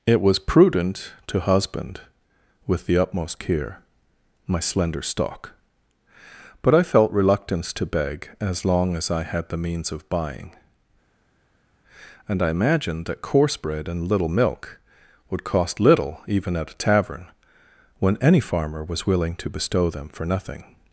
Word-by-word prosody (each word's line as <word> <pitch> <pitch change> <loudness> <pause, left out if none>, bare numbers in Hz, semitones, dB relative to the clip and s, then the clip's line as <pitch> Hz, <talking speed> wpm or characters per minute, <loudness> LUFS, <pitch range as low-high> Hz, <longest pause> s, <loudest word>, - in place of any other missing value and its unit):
It 115 0 +6
was 95 -1 +4
prudent 95 - +4
to - - -1
husband, 95 +1 -1 0.6
with - - -2
the 90 - +3
utmost 85 -2 -1
care, - - -4 0.6
my 95 -2 -1
slender 85 -1 -1
stock; - - -4 1.1
but - - +5
I 160 - +8
felt 110 -11 +4
reluctance 100 -3 +1
to - - -3
beg - - -4
as 90 -3 -3
long 90 -1 +2
as 80 +1 -3
I 80 -1 -1
had 85 +1 -5
the 85 - -5
means 85 -1 -4
of 80 - -11
buying, 80 -7 -5 1.7
and 100 -3 -2
I 85 -3 +2
imagined 85 - 0
that - - -6
coarse 145 +1 +3
bread 75 0 -6
and 85 +1 -5
little 95 -6 +1
milk 80 - -1 0.5
would - - -5
cost - - -1
little 75 +2 +5
even 95 -3 -1
at 80 -2 -5
a - - -22
tavern, 105 -3 +1 0.7
when 95 +2 +2
any 160 +2 +6
farmer 80 -5 -4
was 85 +3 -5
willing 85 -3 0
to - - -7
bestow 90 -2 0
them 75 -1 -11
for 80 +4 -8
nothing. 95 +2 -6
90 Hz, 150 wpm, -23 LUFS, 85-100 Hz, 1.7 s, I